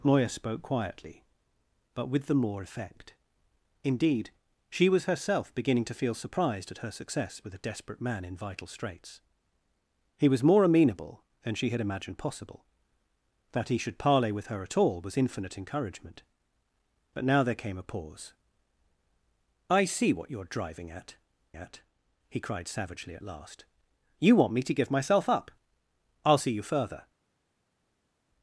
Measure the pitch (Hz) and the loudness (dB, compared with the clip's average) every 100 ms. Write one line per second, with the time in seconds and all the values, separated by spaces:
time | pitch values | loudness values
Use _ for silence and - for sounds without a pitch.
0 | 143 139 117 - 113 110 - 131 98 - | 6 4 4 -4 -6 -6 -2 -2 -2 -6
1 | - - _ _ _ _ _ _ _ - | -16 -18 _ _ _ _ _ _ _ -8
2 | 127 143 143 143 113 101 92 - 98 - | -2 -2 2 2 2 -4 -8 -10 -12 -14
3 | - _ _ _ _ _ _ _ 139 123 | -20 _ _ _ _ _ _ _ -2 2
4 | 160 120 107 _ _ _ _ - 180 185 | 4 2 -2 _ _ _ _ 4 6 6
5 | - 165 - 190 - - 120 123 113 120 | 2 -2 0 -2 -2 -2 2 2 2 -2
6 | 123 117 - - 165 101 - - 117 - | -2 -2 -4 0 0 0 -8 -10 -10 -10
7 | 117 156 110 - 104 95 117 104 - - | -8 -6 -6 -8 -14 -10 -8 -8 -12 -6
8 | 120 107 90 90 101 92 87 - 107 85 | -4 -4 -8 -8 -10 -10 -14 -10 -10 -10
9 | - - _ _ _ _ _ _ _ _ | -20 -20 _ _ _ _ _ _ _ _
10 | _ _ 147 131 143 208 185 165 143 87 | _ _ 2 6 6 6 6 6 6 4
11 | 78 - _ _ 117 107 120 117 104 95 | -12 -16 _ _ -6 -2 -2 -2 -4 -4
12 | - 95 143 - - - _ _ _ _ | -8 -8 -8 -8 -16 -18 _ _ _ _
13 | _ _ _ _ _ 123 - 120 - - | _ _ _ _ _ -6 0 -2 -2 0
14 | 147 139 113 104 - 104 92 - 180 87 | 4 4 2 -2 -6 -8 -2 2 2 2
15 | 98 135 127 - 92 - 95 147 110 - | -4 0 0 -2 -8 -10 -6 -4 -6 -8
16 | 85 - _ _ _ _ _ _ _ _ | -18 -20 _ _ _ _ _ _ _ _
17 | _ - 127 139 123 110 107 92 - 101 | _ -4 2 4 2 -2 -6 -8 -8 -10
18 | 78 - - _ _ _ _ _ _ _ | -10 -16 -20 _ _ _ _ _ _ _
19 | _ _ _ _ _ _ _ 185 190 - | _ _ _ _ _ _ _ 2 2 2
20 | 220 92 - 120 92 117 85 80 85 85 | 2 2 -4 -10 -8 -6 -6 -8 -12 -14
21 | - - _ _ _ 80 90 - _ _ | -16 -20 _ _ _ -16 -16 -18 _ _
22 | _ _ _ 120 - 101 85 - 90 85 | _ _ _ -8 -6 -8 -6 -8 -8 -10
23 | - 80 101 78 - - - _ _ _ | -14 -14 -12 -14 -16 -20 -20 _ _ _
24 | _ _ 175 233 113 117 127 143 120 135 | _ _ 6 6 6 2 0 0 2 0
25 | 135 196 180 233 - _ _ _ _ _ | 2 2 4 0 -2 _ _ _ _ _
26 | _ _ 151 143 139 107 - 147 104 73 | _ _ 4 4 4 -4 -4 -4 -4 -8
27 | - _ _ _ _ _ _ _ _ _ | -18 _ _ _ _ _ _ _ _ _
28 | _ _ _ _ | _ _ _ _